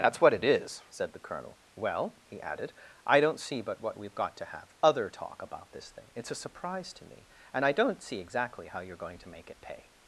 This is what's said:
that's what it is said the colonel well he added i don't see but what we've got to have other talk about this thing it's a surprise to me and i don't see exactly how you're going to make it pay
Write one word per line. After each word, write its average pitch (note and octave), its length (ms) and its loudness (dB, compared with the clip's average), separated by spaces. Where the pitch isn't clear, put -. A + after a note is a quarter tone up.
that's - 180 4
what D3+ 140 8
it G#2+ 100 0
is A#2 460 2
said F2 240 -4
the D#2+ 60 -14
colonel - 400 -10
well G#2 400 -2
he - 160 -12
added - 320 -6
i C#3 140 8
don't D3+ 200 4
see B2+ 220 -6
but G#2 200 -6
what G#2+ 160 -4
we've G#2 180 -10
got G2+ 220 -2
to G2 80 -10
have - 360 -14
other C3+ 300 4
talk - 320 -12
about - 300 -14
this - 180 -16
thing - 240 -20
it's A#2+ 160 -10
a C#3+ 40 -4
surprise - 580 -10
to - 120 -20
me - 220 -20
and C3 100 2
i C#3 80 6
don't A3 300 2
see A2+ 180 -6
exactly A#2 460 -4
how F2+ 140 -8
you're F#2 160 -10
going F2 240 -12
to F#2 100 -18
make E2+ 220 -18
it E2 120 -18
pay - 300 -16